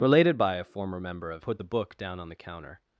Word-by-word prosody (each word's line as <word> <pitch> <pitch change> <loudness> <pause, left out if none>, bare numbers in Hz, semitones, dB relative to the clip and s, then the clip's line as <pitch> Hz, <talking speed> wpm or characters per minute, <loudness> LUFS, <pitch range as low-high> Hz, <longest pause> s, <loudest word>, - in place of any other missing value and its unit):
Related 160 +6 +8
by 95 -2 +3
a 90 - -4
former 95 -2 -7
member 90 -2 -8
of 80 -1 -10
put 110 +2 -5
the 105 - -9
book 110 +3 -3
down 90 -2 -8
on 85 -1 -11
the - - -13
counter. 85 -2 -14
90 Hz, 260 wpm, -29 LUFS, 85-105 Hz, -, Related